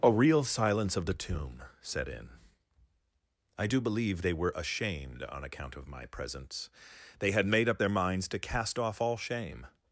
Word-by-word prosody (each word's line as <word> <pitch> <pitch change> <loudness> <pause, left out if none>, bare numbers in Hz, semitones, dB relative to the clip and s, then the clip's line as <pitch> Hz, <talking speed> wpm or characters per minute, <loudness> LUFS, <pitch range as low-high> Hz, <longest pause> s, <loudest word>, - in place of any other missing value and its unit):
A - - +10
real 145 +7 +7
silence 110 -5 +2
of 95 - -1
the 95 - 0
tomb 75 -8 -7 0.2
set - - -4
in. - - -11 1.2
I 105 +2 -1
do 130 +5 +2
believe 110 -6 0
they 90 - +2
were 85 +2 0
ashamed 65 -3 -3
on - - -9
account 70 -2 -10
of 70 -1 -14
my 65 -3 -12
presence: 70 0 -8 0.5
they 100 -1 +2
had 100 -1 +4
made 110 +3 +5
up 115 -4 +2
their 100 - +3
minds 95 -1 +1
to - - -3
cast 110 +5 -2
off 110 -2 -1
all 120 0 +1
shame! 120 +1 -6
100 Hz, 180 wpm, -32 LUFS, 85-115 Hz, 1.2 s, A